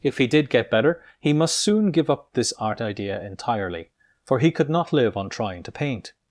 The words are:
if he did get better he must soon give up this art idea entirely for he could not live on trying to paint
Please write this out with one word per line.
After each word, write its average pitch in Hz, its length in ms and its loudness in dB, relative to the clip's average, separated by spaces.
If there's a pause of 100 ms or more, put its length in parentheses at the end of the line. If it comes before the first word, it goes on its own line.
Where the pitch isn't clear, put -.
if 139 140 -2
he 131 100 4
did 147 220 2
get 117 220 2
better 135 300 2 (180)
he 151 140 0
must 156 240 2
soon 208 340 2
give 156 180 2
up - 240 -2
this 120 260 0
art 110 220 -4
idea 101 400 -6
entirely 98 680 -6 (340)
for 131 160 0
he 156 120 4
could 151 180 0
not 165 220 -2
live 123 240 2
on 98 140 -6
trying 95 340 -8
to - 80 -14
paint 135 420 -8 (160)